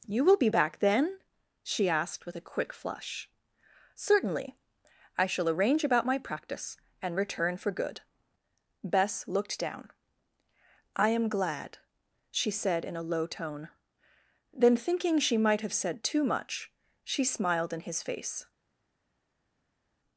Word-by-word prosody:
"You 225 +7 +1
will 390 +1 +9
be 240 - +4
back 210 -8 +3
then?" 275 - +3 0.4
she 200 -4 +1
asked 160 +1 -1
with 175 0 -9
a 170 - -14
quick - - -2
flush. - - -7 0.7
"Certainly. 410 0 +2 0.6
I 185 - +5
shall 180 -3 0
arrange 210 - +3
about 245 -5 +4
my 260 +1 +2
practice 270 - -7 0.2
and 180 -1 -4
return 180 -3 0
for 205 - -2
good." 195 - -4 0.8
Bess 195 +1 +1
looked 200 +1 -2
down. - - -6 1.0
"I 210 +2 +4
am 230 0 +2
glad," 200 -3 -3 0.5
she - - +1
said 195 -5 0
in - - -7
a 165 - -5
low 165 -1 -1
tone; 155 -2 -8 0.8
then 240 -3 +7
thinking 350 +3 +1
she 245 -5 +3
might 215 -1 +4
have 210 -1 -5
said 240 - -1
too 300 +4 +2
much 270 - -2 0.3
she 275 - 0
smiled 175 -9 +1
in 165 - -5
his 170 -1 -3
face. - - -5
205 Hz, 140 wpm, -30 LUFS, 175-250 Hz, 1.0 s, will